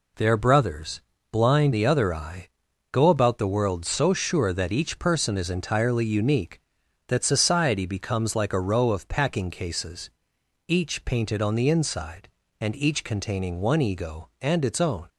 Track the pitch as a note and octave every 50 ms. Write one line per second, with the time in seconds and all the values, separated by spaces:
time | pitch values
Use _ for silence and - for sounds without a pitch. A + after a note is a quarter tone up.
0 | _ _ _ - A2 A2 A#2 G#2+ G#2+ B2 C3+ D3 A#2+ F#2 D2+ D2+ D#2+ - - -
1 | _ _ _ _ _ _ - A2 A2+ B2 C#3+ D3+ D3 C#3+ A#2+ G#2+ G#2 B2 D#3+ D3
2 | A2 F#2 D#2+ D#2+ D2+ D#2+ F2 F#2 - _ _ _ _ _ _ _ _ _ - B2
3 | C#3+ F3 F3 C3 B2 A#2+ A#2 - G#2+ F#2+ G2 G#2 G#2 G2 F2+ F2 E2+ - - -
4 | C#3 F3+ F#3+ - - - - D#3+ A#2 F#2+ F2+ F#2 F#2 F2+ G2+ C3 E3+ - - -
5 | - F3 E3+ D3 - - G#2 G2 F2+ F2+ F2+ F#2 - - A2 G#2+ A2+ B2 B2 A#2+
6 | A#2 A2 G#2+ G#2 G#2 C3 D3+ A#2+ F2 - - _ _ _ _ _ _ _ _ _
7 | _ - B2 B2 - - C#3+ - - - F3 F3 E3 C#3 G#2+ G2 F#2 F2+ G2 F#2+
8 | - - B2 A2+ A2+ A2 - A2+ G#2 G2 - F#2+ F#2 F#2+ G#2+ A#2+ B2+ A#2+ G#2 F2+
9 | - _ - - C#3+ C3 - G#2+ F#2 F2+ - - F#2+ E2+ E2+ - - E2 E2+ -
10 | - - _ _ _ _ _ _ _ _ _ _ _ - E3 F3+ E3+ - - -
11 | _ - C3 A#2+ A2 - A2 G2+ G#2+ G#2 A2 A#2 B2 C#3 D#3+ E3 D3 - - -
12 | F2 E2 E2 - - - _ _ _ _ _ _ A2 G#2+ A2 C#3 D3 D3+ D3 -
13 | - - A2+ G2+ - - G2+ F#2+ F#2+ F2+ F2 F2 F#2+ A2+ C#3+ E3 C3+ G#2 F#2 F2
14 | F2 D#2+ D#2 E2 E2+ _ _ _ - C3+ E3+ F3 C#3 A#2 - - F3 D#3+ A2+ F2
15 | E2 - _